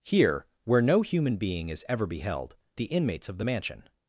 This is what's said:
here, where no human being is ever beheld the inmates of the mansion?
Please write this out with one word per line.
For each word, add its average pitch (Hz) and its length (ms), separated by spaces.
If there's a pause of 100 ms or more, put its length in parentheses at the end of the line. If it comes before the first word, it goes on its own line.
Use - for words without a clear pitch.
here, 98 440 (180)
where 120 160
no 165 220
human 143 340
being 87 320
is 78 180
ever 113 200
beheld 78 480 (220)
the 123 80
inmates 135 420
of 95 100
the 110 80
mansion? 117 460 (200)